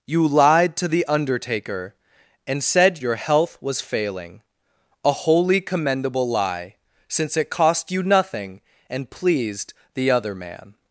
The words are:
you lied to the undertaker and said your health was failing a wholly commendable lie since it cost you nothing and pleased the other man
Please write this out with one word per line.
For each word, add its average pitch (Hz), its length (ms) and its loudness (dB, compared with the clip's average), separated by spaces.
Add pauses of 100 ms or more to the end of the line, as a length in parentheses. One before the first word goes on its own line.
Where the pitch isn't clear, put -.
you 160 200 2
lied 151 500 4
to 180 100 -4
the 165 180 0
undertaker 117 880 -4 (520)
and 139 160 -4
said 180 400 2
your 120 140 -2
health 156 440 0
was 135 220 -6
failing 95 600 -6 (600)
a 143 100 2
wholly 180 500 2
commendable 135 640 -2
lie 95 480 -4 (320)
since 156 300 -4
it 156 120 -2
cost 165 400 0
you 185 140 -2
nothing 113 560 0 (300)
and 131 220 -8
pleased 127 640 -2 (180)
the 131 160 0
other 110 240 0
man 92 440 -14 (140)